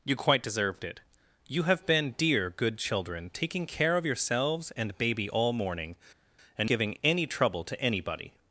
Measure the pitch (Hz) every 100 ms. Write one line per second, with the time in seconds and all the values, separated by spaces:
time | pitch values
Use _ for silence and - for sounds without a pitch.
0 | - 131 - 135 - 107 101 92 85 -
1 | _ _ _ _ - 143 160 180 - 160
2 | 143 117 160 127 90 - 113 110 - 107
3 | 90 85 85 - 165 180 165 - 156 175
4 | 160 123 - 120 143 165 160 - 110 -
5 | 117 110 101 110 120 120 95 85 80 85
6 | - - _ _ - - 110 117 107 -
7 | 151 175 156 - 120 87 82 - 123 101
8 | 87 80 - _ _